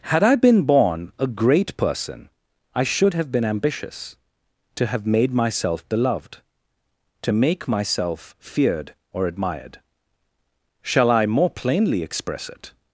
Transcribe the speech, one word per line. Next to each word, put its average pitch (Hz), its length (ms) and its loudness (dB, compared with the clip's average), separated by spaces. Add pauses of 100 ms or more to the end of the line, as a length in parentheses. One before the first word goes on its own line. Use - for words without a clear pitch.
Had 165 200 2
I 240 120 6
been 233 280 6
born 98 560 2
a 131 80 0
great 123 500 2
person, 71 520 -4 (440)
I 127 100 0
should 190 300 2
have 165 180 -4
been 120 140 0
ambitious - 720 -6 (580)
to 123 120 -2
have 107 180 -4
made 113 280 2
myself 110 560 -2
beloved, 113 480 -4 (840)
to - 100 -2
make 127 380 0
myself 98 720 -4
feared 92 540 -2 (180)
or 92 160 -2
admired: 85 520 -8 (1000)
shall 120 300 2
I 110 140 4
more 127 240 0
plainly 139 520 -2
express - 480 -8
it? - 220 -20 (220)